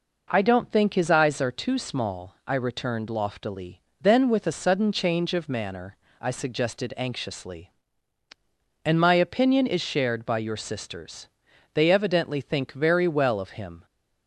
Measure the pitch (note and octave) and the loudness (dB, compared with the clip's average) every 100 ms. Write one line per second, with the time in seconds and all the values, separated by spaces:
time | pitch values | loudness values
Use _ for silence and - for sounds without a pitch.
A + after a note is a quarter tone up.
0 | _ _ _ F#3 G3+ A#3+ - G#3+ G#3 - | _ _ _ 2 4 4 2 2 2 2
1 | E3 D#3+ D3+ C#3+ C3 - - C4 - C#3 | 4 6 4 2 -4 -2 -4 -4 -4 -2
2 | A2 F2+ F#2 _ - C3+ B2 - B2+ A#2 | -2 -4 -12 _ -4 -2 -2 -4 -4 -4
3 | A2 A2+ G#2 - A2 F#2+ F2+ F#2+ _ _ | -4 -2 -4 -4 -8 -8 -12 -14 _ _
4 | G3 A#3+ C4 A3 - - F3+ F#3+ G#3+ - | 4 4 4 2 -2 -2 0 2 0 0
5 | F3+ E3+ F3 F3+ D#3 B2 G2+ F#2+ F#2 _ | 0 0 0 -4 -4 -4 -4 -8 -12 _
6 | _ _ B2 B2+ C3+ A#2 A#2 - B2 - | _ _ -6 -4 -8 -4 -4 -4 -8 -6
7 | B2+ A#2+ - - F2+ E2+ - _ _ _ | -6 -6 -10 -10 -12 -14 -16 _ _ _
8 | _ _ _ - _ _ _ _ D#3 E3 | _ _ _ -20 _ _ _ _ 0 4
9 | E3+ F3 F3 - C4 C4+ C4 F3 - D3+ | 4 4 2 2 2 4 2 -2 -2 -2
10 | B2+ A#2 A2+ A2+ A2 G#2+ - G#2 - F2 | 0 -2 -2 -4 -2 -6 -8 -10 -10 -14
11 | - - - _ _ _ _ - D#3+ G3 | -14 -18 -20 _ _ _ _ 2 4 4
12 | G3+ E3+ D3+ C#3+ - D3 C3 C3 D#3+ F3 | 4 0 0 -6 -2 -4 -4 0 2 2
13 | F3 D3 C3 G#2 F#2+ - F#2+ E2+ _ _ | 2 2 2 0 -4 -10 -12 -12 _ _
14 | _ _ | _ _